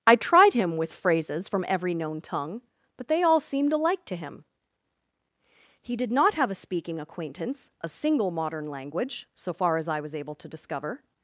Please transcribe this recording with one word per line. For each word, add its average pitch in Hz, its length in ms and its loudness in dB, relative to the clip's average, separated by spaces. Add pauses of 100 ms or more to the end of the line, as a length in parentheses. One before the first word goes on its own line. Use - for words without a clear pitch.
I 226 100 10
tried 359 380 6
him 175 240 0
with 160 140 -2
phrases 165 560 0
from 190 220 -2
every 180 260 0
known 156 280 -4
tongue, 170 400 -6 (360)
but 247 100 -14
they 330 140 2
all 320 180 4
seemed 285 320 0
alike 320 340 0
to 180 100 -6
him. 165 280 -12 (1400)
He 240 140 -6
did 226 160 -2
not 302 220 2
have 269 160 0
a 190 60 -6
speaking 165 440 -6
acquaintance 170 720 -8 (100)
a 170 60 -6
single 247 440 0
modern 156 380 -4
language, 143 640 -6
so - 180 -6
far 165 240 2
as 160 100 -2
I 156 120 -2
was 147 140 -8
able 147 220 -8
to - 120 -18
discover. 151 540 -8 (220)